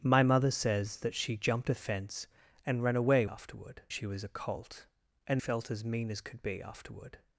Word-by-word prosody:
My 130 0 +8
mother 130 +1 +6
says 105 -4 0
that 115 - -2
she 115 - -1
jumped 120 +5 +1
a 135 - +4
fence 100 -2 -5 0.4
and 125 -3 0
ran 125 0 +3
away 120 -1 +6
afterward 110 +1 -12
she - - -5
was 100 -1 -5
a 100 - -7
Colt, 100 - -8 0.4
and 135 -1 +2
felt 120 -2 -1
as 110 0 -5
mean 115 -1 -2
as 100 - -4
could - - -13
be - - -4
afterward." - - -14
115 Hz, 195 wpm, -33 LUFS, 105-130 Hz, 0.4 s, My